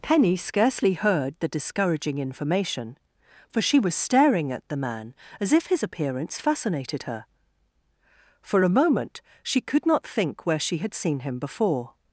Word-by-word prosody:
Penny 280 - +4
scarcely 205 +2 +2
heard 165 -8 0
the 165 - -1
discouraging 155 -1 -2
information 140 - -3 0.5
for 225 - 0
she 285 +5 +5
was 185 -8 0
staring 250 - +4
at 125 - -8
the 150 - -4
man 115 -3 -6 0.3
as 200 - -1
if 325 +2 +4
his 360 -4 +1
appearance 145 0 -4
fascinated 170 - -2
her. 115 -3 -8 1.2
For 190 -2 +3
a 185 - +4
moment 280 - +2 0.2
she 260 - +1
could 295 +5 -1
not 320 -2 +3
think 190 - -3
where 160 -3 +1
she 170 +3 -1
had 215 +6 -5
seen 150 -7 -2
him 125 -2 -6
before. 140 - -2
170 Hz, 160 wpm, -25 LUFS, 140-220 Hz, 1.2 s, she